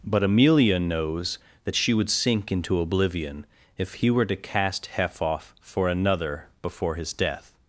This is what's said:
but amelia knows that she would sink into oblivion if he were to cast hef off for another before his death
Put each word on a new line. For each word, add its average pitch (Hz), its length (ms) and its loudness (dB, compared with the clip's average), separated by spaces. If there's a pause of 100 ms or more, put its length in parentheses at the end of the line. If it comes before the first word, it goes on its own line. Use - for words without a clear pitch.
but 101 200 0
amelia 113 560 6
knows 82 580 -2 (260)
that 95 120 -4
she - 200 0
would 107 160 0
sink 107 440 0
into 90 260 0
oblivion 85 680 -2 (320)
if 92 180 -4
he 120 140 2
were 120 160 2
to 98 100 -2
cast - 520 -4
hef - 340 -2
off 80 380 -4
for 92 300 -2
another 90 580 -2 (140)
before 85 340 -4
his 80 160 -8
death - 420 -4 (140)